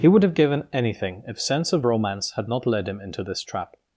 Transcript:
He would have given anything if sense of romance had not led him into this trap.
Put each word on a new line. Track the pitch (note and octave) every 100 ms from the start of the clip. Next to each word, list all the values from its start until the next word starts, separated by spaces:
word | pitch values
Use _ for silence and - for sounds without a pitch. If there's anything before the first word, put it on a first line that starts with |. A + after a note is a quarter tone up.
He | D#3+
would | G3+
have | F#3+
given | E3 D3 C#3+ -
anything | C3 A#2+ G2+ F#2+ F#2 -
if | G#2
sense | - C#3 E3
of | E3+
romance | B2 A2+ G2+ G2 - -
had | G#2
not | B2
led | B2 G#2+ G2
him | G2
into | G2 -
this | G2 F#2
trap. | - G2 F2 _ _